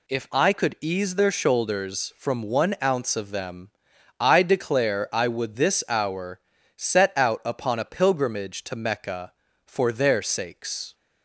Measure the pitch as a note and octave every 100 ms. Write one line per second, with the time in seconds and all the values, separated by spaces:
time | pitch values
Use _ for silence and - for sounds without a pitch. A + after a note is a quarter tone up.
0 | _ C3 - C3 E3+ G3 E3 - D#3 F3+
1 | G3+ F#3 G3+ - D3+ B2 G#2+ G2+ F#2+ F#2+
2 | - _ C#3+ B2 G#2 B2+ F3+ G#3 C3+ B2+
3 | B2 A#2 G2+ G2 F#2 F2+ F#2 _ _ _
4 | _ _ B2 E3 F3 F#3+ - C#3 A2+ G2+
5 | G#2 A2+ A#2+ A#2 A2+ G#2+ E3+ G3 - A2+
6 | G2+ F#2+ F2+ F2+ _ _ _ - - F3+
7 | F#3+ - B2+ A2 A#2 - C3+ A#2 - -
8 | F#3+ E3 C3 G#2+ G2 - - A#2 A2+ G#2+
9 | - F2+ F2+ _ _ _ _ - A#2+ A2+
10 | C#3 A#2 - - F2+ - - - - _
11 | _ _